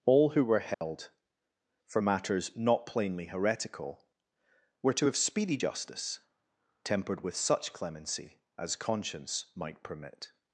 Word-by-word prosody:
All 145 +4 +8
who 150 -1 +5
were 110 -4 +3
held 80 -1 -6 0.7
for 110 - 0
matters 100 -2 +1
not 120 +1 +3
plainly 90 -4 -2
heretical 95 -5 -2 0.7
were 135 0 +4
to 135 +3 +4
have 140 - +4
speedy 210 -9 +3
justice, 135 - -3 0.6
tempered - - -1
with - - -5
such - - +2
clemency 75 -2 -6 0.2
as - - -1
conscience 100 -10 -3
might - - -9
permit. 70 -2 -12
105 Hz, 125 wpm, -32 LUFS, 85-125 Hz, 0.7 s, All